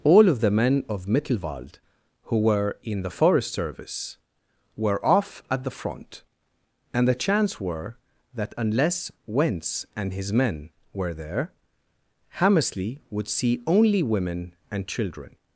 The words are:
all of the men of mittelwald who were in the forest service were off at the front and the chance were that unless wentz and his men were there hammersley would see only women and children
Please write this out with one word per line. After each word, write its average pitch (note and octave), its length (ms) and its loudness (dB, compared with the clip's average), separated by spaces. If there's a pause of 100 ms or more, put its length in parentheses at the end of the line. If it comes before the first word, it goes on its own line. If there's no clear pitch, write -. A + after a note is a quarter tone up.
all G3 260 8
of B2+ 120 0
the G#2+ 100 4
men B2+ 380 2
of G2 160 -6
mittelwald F2+ 720 -2 (440)
who A2+ 160 0
were G#2 420 2
in G#2 200 -4
the F2+ 100 -4
forest D#3+ 420 2
service - 640 -8 (580)
were G#2+ 300 0
off F#3+ 460 2
at C3 120 -2
the C3 60 -4
front - 540 -8 (680)
and B2 140 2
the B2 80 2
chance G3+ 460 0
were F2 360 -6 (360)
that A2+ 240 -6
unless A#2 540 0 (160)
wentz A2+ 580 -2 (100)
and F#2+ 180 -4
his G2 200 -4
men F#2+ 360 0 (240)
were F2+ 200 -2
there D#2+ 400 -6 (840)
hammersley C#3+ 640 2 (100)
would G#2 180 -4
see A#2+ 400 0
only G3+ 340 4
women F2+ 520 -2 (180)
and G2+ 160 -4
children E2+ 480 -6 (200)